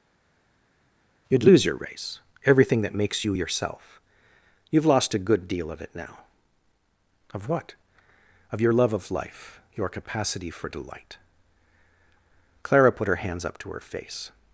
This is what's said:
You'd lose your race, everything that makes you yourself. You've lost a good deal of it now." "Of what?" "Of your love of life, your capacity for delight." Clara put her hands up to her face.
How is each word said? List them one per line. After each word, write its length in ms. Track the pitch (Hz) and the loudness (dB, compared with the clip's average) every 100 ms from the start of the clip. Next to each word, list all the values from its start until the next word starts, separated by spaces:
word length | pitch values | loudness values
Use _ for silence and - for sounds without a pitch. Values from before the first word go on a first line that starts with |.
| _ _ _ _ _ _ _ _ _ _ _ _ _ | _ _ _ _ _ _ _ _ _ _ _ _ _
You'd 160 | 131 | 4
lose 220 | 170 165 90 | 8 8 6
your 100 | 65 | -4
race, 440 | - - - - _ _ | -10 -14 -16 -16 _ _
everything 380 | - 135 131 117 | 4 6 6 2
that 120 | 101 | 0
makes 320 | 98 104 - | -2 -4 -2
you 100 | 107 | -4
yourself. 680 | 95 82 - 95 - - - _ _ _ _ _ _ _ | -2 -4 -6 -6 -10 -20 -20 _ _ _ _ _ _ _
You've 160 | 156 156 | 0 4
lost 280 | 135 - | 2 2
a 60 | 107 | -4
good 280 | 92 110 90 | 0 0 0
deal 220 | 90 80 | -6 -6
of 120 | 80 | -10
it 100 | 85 | -12
now." 320 | 87 78 - _ _ _ _ _ _ _ _ _ _ _ | -14 -14 -18 _ _ _ _ _ _ _ _ _ _ _
"Of 140 | 101 107 | -12 -6
what?" 260 | 165 - - _ _ _ _ _ _ _ | -8 -8 -20 _ _ _ _ _ _ _
"Of 80 | 110 | 0
your 120 | 117 | 2
love 220 | 117 123 | 4 2
of 180 | 104 - | 0 -6
life, 480 | 82 - - - - _ - | -8 -8 -16 -20 -20 _ -8
your 140 | 92 | -8
capacity 600 | - - 110 101 101 87 | -8 -8 -6 -6 -6 -10
for 200 | - 73 | -10 -12
delight." 480 | 78 67 - _ - _ _ _ _ _ _ _ _ _ _ _ _ _ _ | -12 -14 -16 _ -20 _ _ _ _ _ _ _ _ _ _ _ _ _ _
Clara 280 | - 139 131 | 0 4 4
put 160 | - 101 | 2 -2
her 80 | 90 | -2
hands 280 | 98 87 | -2 -6
up 140 | 85 - | -8 -10
to 100 | 95 | -12
her 80 | - | -12
face. 520 | - - - - - _ _ | -12 -14 -12 -16 -16 _ _